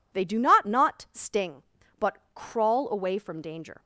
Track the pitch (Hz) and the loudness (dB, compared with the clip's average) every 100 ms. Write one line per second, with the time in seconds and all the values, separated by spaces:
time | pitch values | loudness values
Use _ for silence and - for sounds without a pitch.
0 | _ 190 180 220 277 415 202 240 302 - | _ -6 -2 0 4 4 4 4 4 2
1 | - - - 208 180 131 _ _ _ _ | -20 -16 -4 -2 -2 -8 _ _ _ _
2 | 208 - _ - - 233 214 240 285 202 | -4 -4 _ -20 -8 0 2 2 0 -2
3 | 185 196 - 160 160 160 147 - | -2 -4 -6 -10 -10 -12 -14 -18